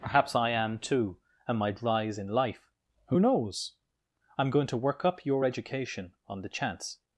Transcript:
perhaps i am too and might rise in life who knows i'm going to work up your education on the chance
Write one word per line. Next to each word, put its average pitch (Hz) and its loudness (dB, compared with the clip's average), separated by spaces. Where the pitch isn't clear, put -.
perhaps - 2
i 117 2
am 113 0
too 113 0
and 117 0
might 104 -2
rise 110 0
in 101 -8
life 113 -2
who 175 4
knows 185 2
i'm 139 2
going 139 4
to 127 -2
work 135 0
up 180 0
your 135 2
education 117 -4
on 98 -8
the 101 -8
chance - -6